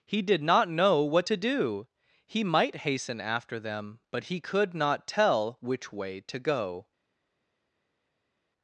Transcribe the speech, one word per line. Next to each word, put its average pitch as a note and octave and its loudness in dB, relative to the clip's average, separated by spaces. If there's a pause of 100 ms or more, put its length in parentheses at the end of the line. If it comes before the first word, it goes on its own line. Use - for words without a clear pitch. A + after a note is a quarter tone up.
He G#3 0
did F#3 2
not F#3 4
know E3 4
what D#3+ 2
to G#3+ 0
do. E3+ -2 (400)
He A3 -2
might F3 0
hasten C3 -4
after A2+ -4
them, G#2+ -8 (120)
but B2 -6
he F3+ -4
could G3 -2
not D3 0
tell B2 2
which B2 -4
way F#2+ -8
to - -10
go. G#2+ -2 (1800)